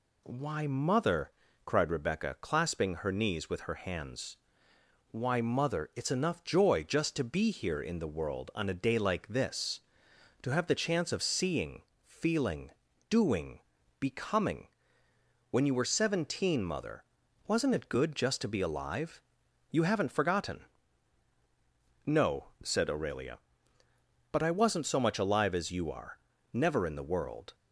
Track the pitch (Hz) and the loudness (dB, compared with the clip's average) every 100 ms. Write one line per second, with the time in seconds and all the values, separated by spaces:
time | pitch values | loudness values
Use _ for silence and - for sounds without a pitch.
0 | _ _ - 123 147 151 151 135 151 220 | _ _ -14 -10 -6 -4 -2 0 4 4
1 | 208 82 71 _ _ _ - 107 82 82 | 4 0 -2 _ _ _ 0 2 2 0
2 | 78 78 71 65 - 151 165 - 98 87 | -2 -4 -6 -8 -2 0 0 0 -2 0
3 | 104 95 110 82 - 87 - 82 - 85 | -2 0 0 -2 -4 -6 -6 -8 -6 -6
4 | 69 62 - - _ _ _ _ _ _ | -8 -12 -14 -16 _ _ _ _ _ _
5 | _ 113 123 123 117 127 143 90 76 - | _ -4 0 2 2 2 2 0 -4 -8
6 | - 127 160 165 - 196 196 90 80 143 | -4 -2 -2 -4 0 4 4 4 2 -2
7 | 147 - 123 175 220 - 95 73 64 87 | 0 -4 -2 0 0 0 -2 -2 -4 -4
8 | 80 76 78 64 - - 98 92 113 113 | -4 -4 -4 -4 -8 -4 -4 0 2 2
9 | 98 87 - 117 113 - - - _ _ | 2 0 -2 -2 -2 -4 -6 -8 _ _
10 | _ - - _ 123 151 170 - - 170 | _ -20 -20 _ -4 -2 0 0 2 0
11 | 170 104 - - 185 147 76 65 _ _ | 0 -2 0 0 2 0 -2 -8 _ _
12 | _ - 165 160 117 76 69 _ _ _ | _ -4 0 2 0 -2 -8 _ _ _
13 | _ 226 190 92 69 62 _ _ _ _ | _ 4 4 2 -2 -14 _ _ _ _
14 | 139 - - 214 165 78 - _ _ _ | -4 -4 0 2 2 -2 -12 _ _ _
15 | _ _ _ _ _ 120 143 123 120 - | _ _ _ _ _ 2 4 2 0 2
16 | 214 196 147 - 190 147 92 69 53 55 | 2 2 -2 0 2 2 0 -4 -6 -14
17 | _ _ _ _ - 226 277 180 - 117 | _ _ _ _ -2 2 2 0 0 2
18 | 160 143 127 - 104 104 87 76 69 104 | 2 2 -2 0 -2 0 0 -2 -4 -4
19 | 165 - _ _ _ _ _ 147 165 214 | -4 -10 _ _ _ _ _ 0 2 2
20 | 147 - 151 196 - - - _ _ _ | 0 0 2 0 -2 -10 -14 _ _ _
21 | _ _ _ _ _ _ _ _ _ _ | _ _ _ _ _ _ _ _ _ _
22 | - 156 101 69 - _ - - 78 76 | 0 4 4 0 -8 _ -2 0 0 -2
23 | 76 65 64 58 _ _ _ _ _ _ | -4 -6 -10 -14 _ _ _ _ _ _
24 | _ _ _ 147 160 175 226 175 - 143 | _ _ _ -2 0 2 2 2 0 2
25 | 117 - 98 104 101 87 82 90 80 62 | 2 2 2 4 4 2 -2 -2 -2 -6
26 | - - _ _ _ 117 165 143 87 71 | -12 -18 _ _ _ 0 2 2 0 -4
27 | 71 90 67 57 - _ _ | -2 -2 -2 -8 -14 _ _